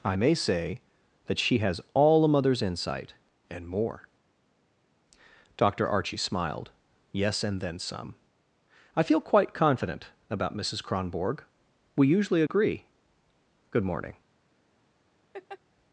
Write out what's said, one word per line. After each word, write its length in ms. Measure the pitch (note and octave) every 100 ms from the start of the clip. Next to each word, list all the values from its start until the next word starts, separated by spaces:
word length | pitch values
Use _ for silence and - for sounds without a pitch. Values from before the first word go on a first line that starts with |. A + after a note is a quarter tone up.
I 120 | G#2
may 200 | F#2+ B2
say 480 | E3 - F2 E2 G2+ _ _ _ _ -
that 120 | -
she 200 | - A#2+
has 220 | G#2+ E2+ -
all 300 | C3+ D3 D#3+
a 60 | D#3
mother's 320 | D3 C3+ B2
insight, 540 | G#2 F2 - C2+ - - _ _ _
and 180 | F2 E2+
more." 400 | F#2 A2+ - - _ _ _ _ _ _ _ _ _ _ _ - - _ -
Doctor 280 | G#2 -
Archie 400 | G#2+ G2+ F2+ F#2
smiled. 460 | - F#2+ E2 A1 - _ _ _ _
"Yes, 320 | G2 G2+ -
and 160 | G#2 G2
then 200 | F2+ F2
some. 360 | - - - - _ _ _ _ _ _ _
I 80 | -
feel 160 | D#3+ D#4
quite 340 | - G#2 -
confident 580 | - D#3 B2+ F2+ C#2+ - _ _
about 260 | G2+ F#2
Missus 260 | G#2 G2 G#2+
Kronborg. 600 | - G2 F2+ F2 F#2+ D3 - _ _ _ _ -
We 100 | C#3
usually 340 | F#3 G3+ E3+
agree. 440 | D#3 G3 F#3+ - _ _ _ _ _ _ _ _ _
Good 120 | B2
morning." 320 | F#2+ D#2 G1+ - _ _ _ _ _ _ _ _ _ _ _ G4 F#4 G4 _ _ _